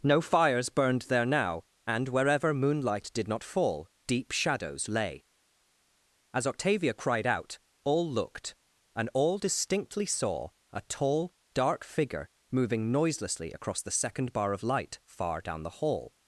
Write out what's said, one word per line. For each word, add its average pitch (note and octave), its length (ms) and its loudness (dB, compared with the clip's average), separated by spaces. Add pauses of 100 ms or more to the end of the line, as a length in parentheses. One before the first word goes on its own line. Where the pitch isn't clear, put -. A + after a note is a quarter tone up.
No C#3+ 160 6
fires D3+ 500 4
burned B2+ 340 2
there A#2+ 220 2
now, A2+ 380 0 (220)
and A#2 240 0
wherever C#3 440 2
moonlight C3+ 600 0
did A2 140 -2
not A2 160 -2
fall G2 440 -2 (200)
deep B2+ 240 -2
shadows F2+ 580 -2
lay. G#2 340 -2 (1080)
As B2+ 140 0
Octavia F3 460 2
cried A#2 340 0
out, G2 320 -2 (240)
all E3 260 2
looked, - 460 -4 (400)
and A2+ 180 -2
all D#3 240 2
distinctly G3+ 680 -2
saw E2 440 -2 (220)
a - 100 -6
tall, D3+ 500 -2 (220)
dark C3+ 300 0
figure G#2 460 -2 (220)
moving A2+ 400 2
noiselessly C3+ 600 0
across - 300 -6
the - 100 -8
second B2 400 -2
bar G2+ 220 0
of F#2+ 100 -4
light A#2 420 -2
far E2 360 -4
down D#2+ 220 -6
the - 180 -8
hall. A2 320 -4 (140)